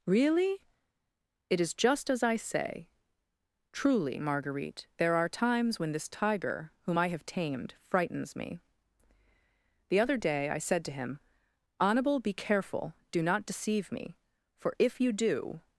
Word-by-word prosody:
"Really?" 320 - +4 0.9
"It 185 -2 +3
is 165 -2 +1
just 270 +4 +3
as 255 -3 +1
I 230 -1 +4
say. 225 - -4 0.8
Truly, 265 -7 +2
Marguerite, 145 -1 -4
there 170 0 +4
are 170 0 +3
times 235 0 +1
when 160 -2 -2
this 155 0 -4
tiger 210 -6 -2
whom 175 -2 0
I 175 +1 +4
have 165 -4 -6
tamed 150 -8 -4
frightens - - -1
me. - - -8 1.3
The 190 - +5
other 265 +5 +4
day 150 -7 0
I - - -1
said 170 +1 0
to 155 - -5
him, 130 0 -7 0.6
'Annibal, 265 +9 +4
be 210 -4 -2
careful, 195 -5 -1 0.2
do 175 - +1
not 185 +6 +2
deceive 210 0 -2
me, 240 -8 -8 0.4
for - - -3
if 250 +1 +3
you 255 -1 +4
do!' 215 -6 -1
195 Hz, 150 wpm, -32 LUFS, 165-235 Hz, 1.3 s, The